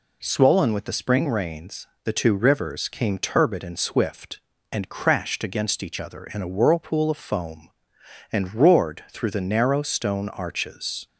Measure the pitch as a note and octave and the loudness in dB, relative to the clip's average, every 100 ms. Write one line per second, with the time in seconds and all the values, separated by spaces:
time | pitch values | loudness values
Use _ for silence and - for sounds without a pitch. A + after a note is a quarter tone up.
0 | _ _ - - C3+ F#3+ C3+ G#2 - - | _ _ -8 4 6 6 2 0 -4 -6
1 | - C3 D#3 A2+ F2 D#2+ F2+ - - _ | 0 0 2 -2 -4 -6 -12 -16 -18 _
2 | - - A#2 G2 A#2 C#3+ E2 C#2+ - - | -6 0 2 4 2 2 -2 -6 -10 -4
3 | A2+ F#2+ - - C#3+ F#2+ F2 G2 - - | -2 -2 0 2 2 -2 -8 -6 -2 0
4 | F2 - - - _ _ _ A2 G2 - | 0 -4 -18 -18 _ _ _ -6 -6 -2
5 | - C3+ - - G2+ G#2 G#2+ - F#2 - | 2 2 -2 -6 -4 -4 -4 -4 -8 -8
6 | E2 F2 - G#2 F2+ F#2+ B2+ E3 - D#3 | -10 -10 -10 -6 -6 2 4 4 0 -2
7 | D#3 D3+ - G2 E2 E2 D#2+ _ _ _ | -2 -4 -4 -4 -4 -10 -18 _ _ _
8 | - - - G#2 F#2 A2 D#3+ E3 E2 D#2 | -20 -20 -4 -2 -2 6 6 6 2 -6
9 | - - A2 G2+ F#2 G#2+ B2+ C#3+ C#3+ - | -18 -4 -2 -2 0 2 2 0 -2 -4
10 | G#2+ G2 G2+ - F2+ - - - - - | -2 -2 -4 -6 -6 -6 -10 -10 -10 -10
11 | - | -14